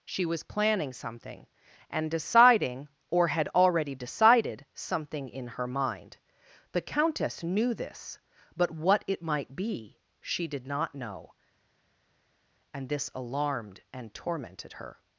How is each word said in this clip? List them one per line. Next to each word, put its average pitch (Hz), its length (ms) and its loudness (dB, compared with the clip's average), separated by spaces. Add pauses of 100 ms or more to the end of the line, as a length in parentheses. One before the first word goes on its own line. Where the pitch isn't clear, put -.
She - 200 -2
was 165 180 -2
planning 208 500 0
something 117 540 -10 (420)
and 156 200 -2
deciding 160 800 6 (200)
or 175 180 4
had 151 220 0
already 170 460 4
decided 151 800 4
something 151 560 -4
in 123 200 -8
her 123 180 -4
mind. 123 500 -4 (540)
The 180 100 -2
countess 294 640 -2
knew 208 300 0
this, 104 460 -8 (360)
but 175 160 2
what 170 360 2
it 190 140 -2
might 147 340 -2
be 160 440 -6 (220)
she - 260 -4
did 135 200 -6
not 147 280 -2
know, 101 380 -8 (1400)
and 135 160 -8
this 143 240 -2
alarmed 127 680 -4 (120)
and 120 200 -10
tormented 127 600 -6
her. - 260 -12 (200)